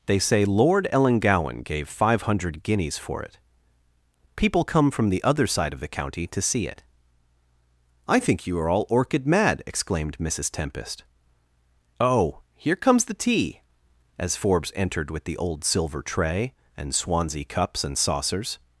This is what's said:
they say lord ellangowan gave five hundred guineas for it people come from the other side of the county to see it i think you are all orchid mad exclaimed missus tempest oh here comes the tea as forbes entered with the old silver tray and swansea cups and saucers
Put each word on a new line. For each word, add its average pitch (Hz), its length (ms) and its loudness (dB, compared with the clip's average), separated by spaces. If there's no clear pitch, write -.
they 98 140 2
say 104 260 2
lord 135 460 4
ellangowan 101 720 2
gave 76 240 -6
five 110 360 0
hundred 87 400 -2
guineas 95 340 -2
for - 240 -8
it - 160 -16
people 196 280 2
come 147 280 4
from 113 180 0
the 92 140 0
other 143 220 2
side 78 280 -2
of 67 60 -14
the 73 80 -8
county 76 380 -6
to - 160 -6
see 95 260 -2
it - 140 -12
i 240 120 4
think - 280 0
you 87 100 -2
are 80 100 0
all 95 220 2
orchid 131 380 0
mad 165 400 2
exclaimed 78 520 -4
missus 80 300 -4
tempest - 540 -8
oh 120 400 2
here 160 200 0
comes 247 300 4
the - 80 -8
tea 185 480 -2
as 92 180 -2
forbes 92 400 2
entered 87 360 -2
with 78 140 0
the 80 120 -4
old 80 260 -4
silver 73 380 0
tray 92 520 -2
and 71 200 -6
swansea 80 500 0
cups - 380 -2
and 69 120 -4
saucers 90 640 -2